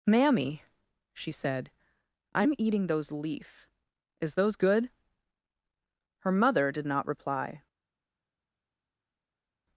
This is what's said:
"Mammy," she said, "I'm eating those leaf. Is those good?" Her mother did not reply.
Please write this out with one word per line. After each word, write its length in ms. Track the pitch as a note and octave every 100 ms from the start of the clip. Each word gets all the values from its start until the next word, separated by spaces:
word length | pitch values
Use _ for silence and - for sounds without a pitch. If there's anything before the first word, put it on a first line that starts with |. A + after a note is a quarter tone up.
| -
"Mammy," 560 | A3+ C#4+ A3 C3 D#3 _ _ _ _ _
she 180 | - -
said, 380 | - C#3+ C3 - _ _ _ _ _ _
"I'm 220 | - C4 D4
eating 300 | A3 G#3 F3+
those 240 | D#3 D3
leaf. 580 | D3+ D#3 D3 - - _ _ _ _ _ _
Is 140 | D#3+
those 220 | F#3 G#3
good?" 380 | G#3 F#3 G#3 B3 _ _ _ _ _ _ _ _ _ _ _ _ _
Her 100 | F#3+
mother 400 | F#3+ B3 F#3+ C#3
did 160 | D3+
not 220 | D3 C#3 D3
reply. 560 | D3 - C3+ C3 D3+ _ _ _ _ _ _ _ _ _ _ _ _ _ _ _ _ _ _ _ _ _